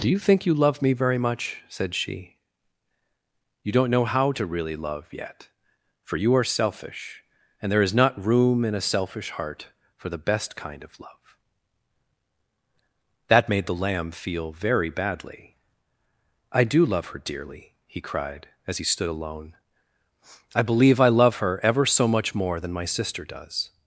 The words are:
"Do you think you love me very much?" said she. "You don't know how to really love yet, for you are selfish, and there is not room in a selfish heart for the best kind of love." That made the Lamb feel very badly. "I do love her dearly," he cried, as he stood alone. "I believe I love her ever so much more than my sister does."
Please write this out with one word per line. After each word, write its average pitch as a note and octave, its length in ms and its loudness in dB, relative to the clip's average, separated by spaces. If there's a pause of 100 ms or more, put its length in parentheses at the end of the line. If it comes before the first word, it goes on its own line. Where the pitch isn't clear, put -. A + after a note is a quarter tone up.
"Do G#2 80 0
you F#3 80 2
think G3 300 4
you E3 80 4
love D3 260 2
me C3+ 120 4
very B2+ 260 0
much?" A#2+ 500 -4
said F#2 240 -4
she. - 440 -8 (1300)
"You G#2 100 -2
don't B2+ 160 4
know B2 160 4
how C3 260 0
to A#2 140 -2
really D#2+ 320 -4
love D2+ 340 -8
yet, - 380 -14 (560)
for - 100 -6
you G#2 220 2
are A#2+ 200 -2
selfish, - 680 -6 (360)
and G2+ 80 -4
there G#2 120 4
is F#2+ 120 2
not A#2+ 320 2
room B2 380 4
in A2 100 -2
a G2+ 140 -4
selfish G2 440 -4
heart - 360 -8 (300)
for - 120 -8
the E2 160 -8
best G#2+ 300 -2
kind C#2+ 300 -12
of - 160 -20
love." - 340 -20 (1900)
That A2+ 220 6
made G2+ 160 2
the F2+ 100 -2
Lamb F2+ 360 -2
feel E2 420 -6
very F#2+ 360 0
badly. F2 680 -8 (960)
"I A#2+ 120 4
do D3 220 4
love F#2+ 220 -2
her - 100 -14
dearly," C#2+ 560 -12 (140)
he - 120 -10
cried, C#2+ 460 -6 (220)
as F#2 100 -6
he - 60 -8
stood - 260 -2
alone. D#2 460 -10 (1000)
"I - 80 4
believe A#2+ 380 6
I B2+ 80 8
love A#2+ 300 6
her F#2 260 -2
ever B2 220 2
so B2 200 2
much A2+ 300 0
more F2+ 240 0
than F2 120 -6
my F2 120 -4
sister F2+ 400 -6
does." - 480 -10 (140)